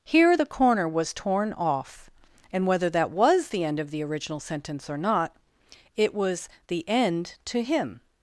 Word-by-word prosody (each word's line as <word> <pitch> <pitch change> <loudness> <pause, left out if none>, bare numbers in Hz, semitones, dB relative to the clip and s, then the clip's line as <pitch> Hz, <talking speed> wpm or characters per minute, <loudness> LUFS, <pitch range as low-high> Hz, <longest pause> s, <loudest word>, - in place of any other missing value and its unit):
Here 335 +3 +7
the 310 -3 +4
corner 245 -10 +3
was 160 0 -1
torn 205 +1 -1
off, 155 -7 -3 0.4
and 185 0 -1
whether 180 -1 +2
that 165 -2 +1
was 285 - +4
the 190 -7 -2
end 150 0 -2
of 150 -1 -5
the 155 0 -5
original 150 0 -5
sentence 150 -1 -8
or 145 - -5
not, 165 -2 0 0.6
it 215 -1 +2
was 185 -4 -2 0.2
the 170 -2 -4
end 195 -7 +1
to 240 -1 -1
him. 310 +7 -2
180 Hz, 175 wpm, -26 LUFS, 155-220 Hz, 0.6 s, Here